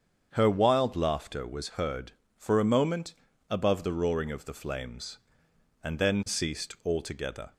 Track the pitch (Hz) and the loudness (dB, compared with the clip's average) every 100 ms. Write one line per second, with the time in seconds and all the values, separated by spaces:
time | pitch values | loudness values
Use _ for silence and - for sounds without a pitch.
0 | _ _ _ - 110 98 117 131 131 87 | _ _ _ 2 4 6 4 4 2 0
1 | 80 73 - 73 60 69 - - 82 64 | 0 0 -4 -10 -8 -8 -8 -4 -4 -4
2 | 64 _ _ _ - 107 107 120 151 170 | -10 _ _ _ 2 4 4 4 2 -2
3 | 165 _ _ _ _ 104 101 95 90 85 | -8 _ _ _ _ 0 2 2 0 0
4 | 85 82 78 71 - 71 73 67 64 62 | 2 0 -2 -6 -10 -10 -8 -6 -8 -12
5 | - - _ _ _ _ _ _ 80 80 | -14 -16 _ _ _ _ _ _ -6 2
6 | 98 101 98 - 80 73 - - 90 82 | 2 2 -2 -2 -2 -4 -10 -6 -2 -2
7 | 78 71 67 - 52 | -2 -6 -8 -8 -14